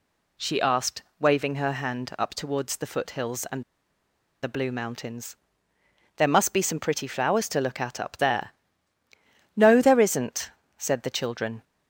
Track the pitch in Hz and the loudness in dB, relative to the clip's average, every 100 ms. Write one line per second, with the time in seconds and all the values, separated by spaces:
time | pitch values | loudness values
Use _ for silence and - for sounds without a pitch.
0 | _ _ _ _ - 151 135 127 - - | _ _ _ _ -4 0 2 0 -2 -10
1 | _ _ 147 147 143 143 139 135 135 123 | _ _ 2 4 0 -2 -2 -2 -4 -6
2 | 127 - 113 - 147 139 131 - - - | -8 -4 -4 -4 -4 -4 -4 -8 -6 -6
3 | - - 117 123 - 131 123 _ _ _ | -6 -6 -6 -6 -8 -8 -10 _ _ _
4 | _ _ _ _ 127 135 131 123 117 120 | _ _ _ _ -8 -4 -4 -4 -6 -8
5 | 120 117 - - _ _ _ _ _ _ | -10 -12 -14 -18 _ _ _ _ _ _
6 | _ - 151 160 - 196 185 156 - 147 | _ 0 4 4 2 -2 -2 -2 -2 -4
7 | 135 - 131 208 - 151 127 - 123 - | -4 -2 0 0 0 -2 -2 -4 -8 -6
8 | - - 139 110 - _ _ _ _ _ | -10 -2 0 0 -6 _ _ _ _ _
9 | _ _ _ _ _ - 214 240 262 254 | _ _ _ _ _ 6 8 8 8 6
10 | 208 - 123 - - _ _ _ - 131 | 4 2 -4 -6 -10 _ _ _ -2 -2
11 | 127 - 123 120 113 113 _ _ | -2 -4 -6 -4 -6 -6 _ _